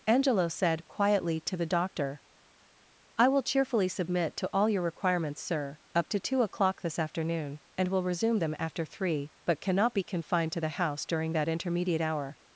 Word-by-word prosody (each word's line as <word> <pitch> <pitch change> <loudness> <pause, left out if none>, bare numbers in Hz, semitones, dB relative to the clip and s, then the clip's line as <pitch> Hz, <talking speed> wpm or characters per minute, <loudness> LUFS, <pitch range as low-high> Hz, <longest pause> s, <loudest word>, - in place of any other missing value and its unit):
Angelo 235 -6 +4
said 165 -1 0
quietly 200 -5 +2
to 185 - -2
the 175 -1 -1
doctor: 165 -5 -1 0.9
"I 235 +2 +8
will 275 0 +4
cheerfully 250 -7 +2
submit 180 -3 -1
to - - -2
all 200 +3 +3
your 200 -4 +1
requirements, 170 -3 -1
sir, 150 -3 -4
up 170 0 +2
to 205 - 0
two 265 +6 +1
o'clock 195 -3 +1
this 170 -3 -3
afternoon, 160 -2 -2 0.2
and 185 0 +2
will 185 0 +1
resume 195 +5 +1
them 155 -3 -1
after 165 +2 -3
three, 155 -3 -3
but 165 -3 +1
cannot 200 +5 +2
be 195 - +1
confined 170 -2 -1
to 170 - -2
the 155 - 0
house 150 -2 -1
during 160 -1 -1
that 155 -1 +1
intermediate 170 0 0
hour." 150 -3 -2
175 Hz, 180 wpm, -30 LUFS, 160-195 Hz, 0.9 s, I